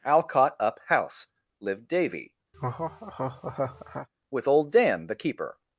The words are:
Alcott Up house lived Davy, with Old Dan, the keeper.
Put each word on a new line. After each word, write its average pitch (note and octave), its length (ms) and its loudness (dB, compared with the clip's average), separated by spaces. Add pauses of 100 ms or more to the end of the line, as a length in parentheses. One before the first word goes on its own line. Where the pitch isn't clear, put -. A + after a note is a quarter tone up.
Alcott D3 560 4
Up A2 280 0
house - 400 0 (320)
lived G2+ 300 -6
Davy, A#2 480 -4 (1900)
with C3+ 160 -4
Old D3 240 4
Dan, A2 380 2
the F2+ 80 -4
keeper. - 420 -6 (200)